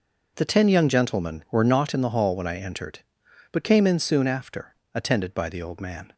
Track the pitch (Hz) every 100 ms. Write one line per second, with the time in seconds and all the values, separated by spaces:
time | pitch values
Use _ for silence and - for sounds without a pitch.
0 | _ _ _ - 240 214 214 185 151 127
1 | 123 104 85 80 - 113 117 131 143 135
2 | 123 113 101 92 87 90 98 87 87 -
3 | _ _ _ - _ - - 220 196 170
4 | - 147 131 131 - - - _ _ 117
5 | - 120 92 - 82 87 85 85 92 85
6 | -